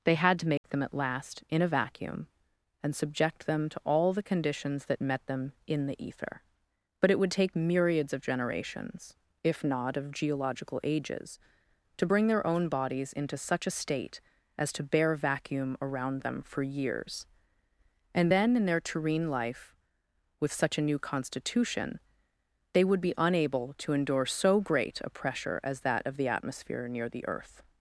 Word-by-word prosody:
They 165 Hz, -, +6 dB
had 180 Hz, +2 st, +6 dB
to 165 Hz, -, -3 dB
make 145 Hz, -2 st, 0 dB
them 140 Hz, 0 st, 0 dB
at -, -, -6 dB
last 130 Hz, -1 st, -3 dB
in 160 Hz, +2 st, +3 dB
a 180 Hz, -, +5 dB
vacuum, 140 Hz, -6 st, -2 dB, 0.5 s
and 145 Hz, 0 st, -2 dB
subject 155 Hz, +1 st, 0 dB
them 155 Hz, 0 st, 0 dB
to 155 Hz, -, -10 dB
all 165 Hz, +5 st, +4 dB
the 210 Hz, +2 st, -2 dB
conditions 145 Hz, -7 st, -1 dB
that -, -, -1 dB
met 130 Hz, -1 st, -1 dB
them 135 Hz, +1 st, -4 dB
in 150 Hz, -3 st, 0 dB
the 140 Hz, -, -5 dB
ether. -, -, -9 dB, 0.6 s
But 190 Hz, -, +7 dB
it 195 Hz, -, +4 dB
would 195 Hz, -2 st, +3 dB
take 190 Hz, +1 st, +2 dB
myriads 170 Hz, -3 st, +3 dB
of 135 Hz, -, -2 dB
generations, 125 Hz, -2 st, -4 dB, 0.3 s
if 165 Hz, -2 st, +1 dB
not 130 Hz, -1 st, 0 dB
of 140 Hz, 0 st, -5 dB
geological 140 Hz, -3 st, -2 dB
ages, 150 Hz, -2 st, -3 dB, 0.6 s
to 185 Hz, -, +2 dB
bring 205 Hz, +4 st, +5 dB
their 215 Hz, -5 st, +3 dB
own 170 Hz, 0 st, +2 dB
bodies 135 Hz, -1 st, -2 dB
into 145 Hz, 0 st, -4 dB
such 175 Hz, +6 st, -1 dB
a -, -, 0 dB
state -, -, -3 dB, 0.4 s
as 150 Hz, -2 st, 0 dB
to 150 Hz, -, -4 dB
bear 160 Hz, +2 st, +4 dB
vacuum 140 Hz, -2 st, -1 dB
around 135 Hz, 0 st, -3 dB
them -, -, -4 dB
for 140 Hz, -, -4 dB
years; 135 Hz, -1 st, -4 dB, 0.9 s
and 175 Hz, 0 st, +5 dB
then 205 Hz, +6 st, +6 dB
in 220 Hz, -5 st, +4 dB
their 165 Hz, -1 st, +3 dB
terrene 160 Hz, 0 st, -1 dB
life 120 Hz, -3 st, -4 dB, 0.6 s
with 150 Hz, -1 st, 0 dB
such 160 Hz, -1 st, +1 dB
a 155 Hz, -, +1 dB
new 150 Hz, -1 st, +1 dB
constitution 140 Hz, -, -2 dB, 0.7 s
they 180 Hz, -, +8 dB
would 190 Hz, 0 st, +4 dB
be 175 Hz, -1 st, 0 dB
unable 150 Hz, -6 st, +2 dB
to 150 Hz, -, -2 dB
endure 140 Hz, -2 st, +2 dB
so 195 Hz, +9 st, +5 dB
great 160 Hz, -7 st, 0 dB
a -, -, -6 dB
pressure -, -, -3 dB
as 135 Hz, -1 st, -4 dB
that -, -, +1 dB
of 135 Hz, 0 st, -4 dB
the 135 Hz, -2 st, +1 dB
atmosphere 125 Hz, 0 st, -4 dB
near 120 Hz, -1 st, -4 dB
the -, -, -9 dB
earth. -, -, -7 dB
150 Hz, 175 wpm, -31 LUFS, 135-170 Hz, 0.9 s, they